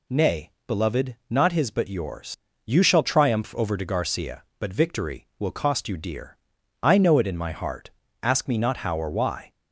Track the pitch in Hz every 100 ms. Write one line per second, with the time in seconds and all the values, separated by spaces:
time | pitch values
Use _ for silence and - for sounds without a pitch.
0 | _ 131 156 82 - _ - 104 110 120
1 | 131 117 _ 123 170 170 123 123 101 95
2 | 76 - - - _ _ - 139 190 170
3 | - 156 143 110 107 120 104 98 92 92
4 | 87 - 71 64 _ _ 101 98 165 -
5 | 82 67 _ _ 98 - 147 139 - 87
6 | 87 69 60 _ _ _ _ _ 127 202
7 | 185 147 98 85 82 78 80 65 - _
8 | _ _ 117 131 - 113 117 131 92 82
9 | 78 87 120 65 - _ _